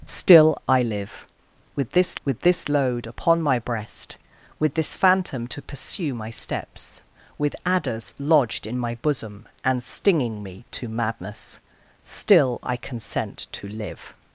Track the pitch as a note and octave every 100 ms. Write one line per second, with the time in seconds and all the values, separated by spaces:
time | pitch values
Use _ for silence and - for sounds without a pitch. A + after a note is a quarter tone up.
0 | - - - E3 D#3 - - C3 A#2+ G#2
1 | G2 - - _ _ _ _ - B2+ F3+
2 | F3+ - - B2 F3 F3 - D3 C3 A#2+
3 | A2+ - - E3+ D#3 B2 - A2+ G#2 -
4 | - - _ _ - _ D#3 - D#3 -
5 | F#3+ F#3+ F3+ B2+ A#2+ - - C3+ - -
6 | D#3+ A#2+ A2 - - B2 - - - -
7 | _ _ - - D3 - F3+ F#3 C#3 A2+
8 | - - C#3+ D#3 A#2+ - G#2+ B2 A#2+ A#2+
9 | D3+ C#3+ A2 G2+ G#2 _ C3 B2+ - -
10 | G3+ E3+ A#2+ G#2+ G2+ F#2+ - - A2+ A2+
11 | A2+ - F#2+ G#2 - - _ _ _ _
12 | - - - F#3 C3 A#2+ - B2 - A#2+
13 | - C#3 G#2+ - - - G2+ G#2+ G2 E2
14 | - - _